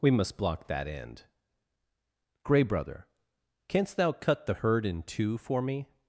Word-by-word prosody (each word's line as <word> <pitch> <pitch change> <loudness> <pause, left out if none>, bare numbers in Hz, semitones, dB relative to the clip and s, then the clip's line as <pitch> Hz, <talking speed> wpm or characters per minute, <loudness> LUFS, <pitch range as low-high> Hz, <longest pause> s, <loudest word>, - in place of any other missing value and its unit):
We 140 - +7
must 105 -7 +1
block - - -2
that 70 +2 -3
end. 75 -4 -11 1.2
Gray 140 -1 +6
Brother, 110 -4 -4 0.6
canst 195 +1 0
thou 170 -5 +4
cut 150 -3 0
the - - 0
herd 110 -1 +2
in 85 -4 -3
two 110 +1 -2
for 125 +3 -2
me?" 135 +1 -4
125 Hz, 160 wpm, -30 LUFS, 105-140 Hz, 1.2 s, We